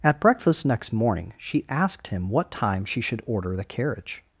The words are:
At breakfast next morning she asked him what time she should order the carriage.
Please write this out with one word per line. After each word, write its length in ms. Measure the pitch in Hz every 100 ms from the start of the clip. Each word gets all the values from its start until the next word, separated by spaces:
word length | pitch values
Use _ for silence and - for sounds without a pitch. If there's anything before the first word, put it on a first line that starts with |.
At 160 | 151 147
breakfast 460 | 214 254 - 160
next 260 | 139 117 -
morning 420 | 110 117 87 87 -
she 260 | - - -
asked 380 | 139 185 - -
him 220 | 92 90
what 200 | 127 180
time 360 | - 107 95
she 160 | 98 -
should 200 | - 113 -
order 280 | 107 90
the 80 | 92
carriage. 600 | 92 - 139 110 - - _ _